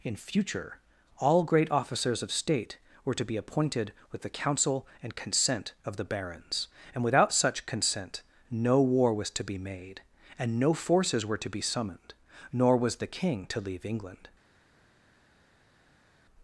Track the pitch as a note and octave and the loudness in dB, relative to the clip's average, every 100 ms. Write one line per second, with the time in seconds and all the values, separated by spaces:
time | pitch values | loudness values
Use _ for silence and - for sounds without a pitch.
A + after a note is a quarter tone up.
0 | C3 G2+ - G3 G3+ F#2+ - - _ _ | -6 -8 -2 0 0 -6 -8 -16 _ _
1 | _ - C3+ E3+ D#3+ D#3+ D#3 C#3+ B2 C3 | _ 0 4 4 6 4 4 0 0 -2
2 | B2+ A2 G#2+ - - C#3+ G2+ - _ - | -2 -2 -2 -2 0 0 -2 -14 _ -8
3 | - A#2+ A2+ A2 - - D3+ B2 G#2 - | -4 -4 -2 -4 -4 -2 0 -2 -6 -8
4 | - - - - C#3+ C#3+ D#3 C3+ - - | -14 -10 -10 -4 -2 0 0 -2 -6 -14
5 | A#2 - G#2+ - - A#2+ - - - G2+ | -12 -10 -4 0 0 0 -6 -10 -10 -8
6 | G2+ G#2 F#2 D#2+ - - - - - B2+ | -6 -4 -6 -12 -8 -8 -8 -14 -12 -2
7 | A#2+ C3+ - - C3+ - - A2+ - G#2+ | 4 6 6 4 2 0 -6 -2 -2 -2
8 | F#2 - _ _ _ A2+ A#2+ C3+ C3 B2+ | -10 -14 _ _ _ 0 4 6 6 6
9 | B2 G#2+ G2+ - G#2 F#2+ F#2+ F#2+ F#2 G2 | 4 2 -4 -6 -6 -8 -8 -12 -14 -18
10 | _ _ - - B2 A2+ C#3 D#3+ - F3 | _ _ -20 -6 -2 2 2 2 2 2
11 | F3+ B2 G#2 G#2 G2 G2+ - - G#2 E2 | 4 -2 -2 -4 -4 -6 -4 -4 -4 -8
12 | - - _ - - A#2+ B2 B2+ A#2+ - | -20 -20 _ -20 -6 4 4 6 2 -2
13 | G#2+ - F#3 A2 D#3 A#2 G2 F2+ G2+ A2 | -8 -2 -2 -2 -4 -6 -6 -8 -6 -6
14 | F#2+ G2 - _ _ _ _ _ _ _ | -6 -16 -20 _ _ _ _ _ _ _
15 | _ _ _ _ _ _ _ _ _ _ | _ _ _ _ _ _ _ _ _ _
16 | _ _ _ _ | _ _ _ _